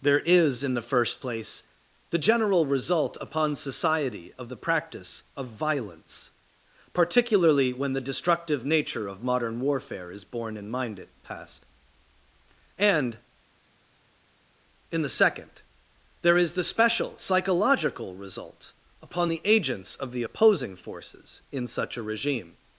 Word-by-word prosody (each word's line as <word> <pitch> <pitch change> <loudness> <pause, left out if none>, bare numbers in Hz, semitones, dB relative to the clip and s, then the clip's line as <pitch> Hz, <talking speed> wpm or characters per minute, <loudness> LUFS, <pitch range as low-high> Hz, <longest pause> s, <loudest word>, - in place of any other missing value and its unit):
There 145 +1 +4
is, 160 -7 +4
in 135 -2 -1
the 120 - -2
first 120 0 0
place, 115 -4 -2 0.5
the 170 - +1
general 205 -3 +4
result 145 +4 0
upon 155 -1 -1
society 140 - +1
of 125 -2 -10
the 130 - -10
practice 165 -1 -3
of 135 -2 -7
violence, 130 -1 -4 0.6
particularly 175 - +3
when 135 +1 -3
the 135 - -2
destructive 150 +1 0
nature 145 -8 0
of 95 +3 -12
modern 120 -2 -2
warfare 130 -10 -4
is 100 0 -11
borne 115 -1 -7
in 105 0 -11
mind; 120 -4 -5
it - - -16
past - - -10 1.1
and, 150 - +2 1.7
in 165 - -1
the 145 - -3
second, - - +2 0.6
there 170 0 +5
is 175 -2 +3
the 180 0 -1
special 230 +5 +4
psychological 185 - +1
result 95 0 -9 0.3
upon 175 -1 -2
the 165 -1 -3
agents 130 - +2
of 135 -3 -8
the 120 -1 -4
opposing 130 - +3
forces - - -10
in 125 -3 -4
such - - -1
a - - -5
regime. 110 -3 -4
140 Hz, 135 wpm, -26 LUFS, 120-170 Hz, 1.7 s, there